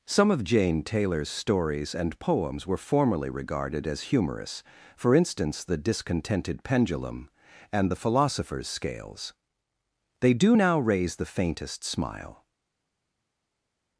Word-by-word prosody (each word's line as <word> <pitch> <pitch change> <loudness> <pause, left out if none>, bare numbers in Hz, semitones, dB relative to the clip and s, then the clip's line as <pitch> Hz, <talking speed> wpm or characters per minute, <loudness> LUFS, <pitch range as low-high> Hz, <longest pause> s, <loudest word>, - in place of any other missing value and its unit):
Some 205 +1 +5
of 195 - +1
Jane 90 -9 +2
Taylor's 90 -7 -1
stories 75 -5 -1
and 85 -1 -4
poems 70 +5 -2
were 95 -1 -1
formerly 115 - +1
regarded 65 0 -5
as - - -4
humorous; - - -2 0.3
for 120 +2 +4
instance, 160 - +1
the 90 -2 -2
"Discontented 85 -2 -3
Pendulum" 70 - -1 0.4
and 95 -3 +1
the 90 - -1
"Philosopher's 130 +7 0
Scales." - - -7 0.9
They 125 0 +6
do 200 - +6
now 180 -8 +6
raise 95 - +1
the - - -4
faintest 85 -6 -4
smile. - - -6
95 Hz, 120 wpm, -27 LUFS, 75-125 Hz, 0.9 s, They